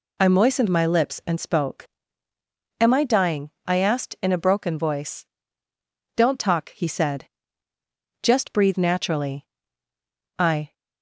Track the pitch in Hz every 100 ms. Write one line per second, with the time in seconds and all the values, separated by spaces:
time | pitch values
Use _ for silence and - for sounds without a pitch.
0 | _ _ 190 185 240 262 214 175 165 170
1 | 147 - - 170 - 156 139 - - _
2 | _ _ _ _ _ _ _ _ 233 262
3 | 285 208 180 151 147 _ - 180 196 247
4 | - - 190 180 185 202 180 160 160 143
5 | 147 - _ _ _ _ _ _ _ _
6 | _ - 240 277 202 170 - - 165 -
7 | 151 143 - _ _ _ _ _ _ _
8 | _ _ - 254 - 214 196 185 175 180
9 | - 151 143 139 _ _ _ _ _ _
10 | _ _ _ - 170 151 151 _ _ _